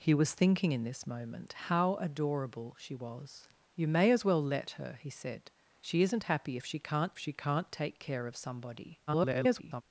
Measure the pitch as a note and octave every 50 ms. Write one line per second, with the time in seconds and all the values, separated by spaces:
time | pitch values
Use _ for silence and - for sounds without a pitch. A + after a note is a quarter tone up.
0 | - D#3+ D3+ C#3+ D#3 - - - F#3+ F#3 F#3+ - - E3 C#3 A#2+ A2+ A#2 B2+ -
1 | - - A#2+ A#2+ A#2+ A#2 - - - - - - - - F3 E3+ F3+ F#3 G3 -
2 | F#3+ E3 C#3+ D3 D3+ C#3+ D3 C#3+ C3+ A#2+ - - A#2 A#2+ - - - - C#3 A#2+
3 | B2+ A#2 A#2 B2 C#3 C3+ - - - - - _ _ _ _ - E3 D3+ D#3 E3
4 | F#3 A3+ B3 A3+ - G3 F3+ D#3+ D3 C#3 C#3 C3+ - - - - C#3 B2 C3+ A#2+
5 | - C#3 - - - C3 A2 A2 _ - _ _ _ _ _ _ - - - E3+
6 | F#3 F#3+ A#3+ A3+ - - E3 D3 - D3 B2+ B2 - - - D3+ - - D#3 D3+
7 | D#3+ F#3 _ - - D3+ C#3+ - - D3 C#3+ D#3 F#3 _ - - D3+ D#3 - _
8 | - - C#3 B2 B2 A#2+ A#2+ - - C3+ B2 B2 A#2 A#2+ A#2 - - - E3 _
9 | _ - D3+ D#3+ F#3 C3 B2+ B2+ C3 B3+ A#3+ - - - - A#2+ - _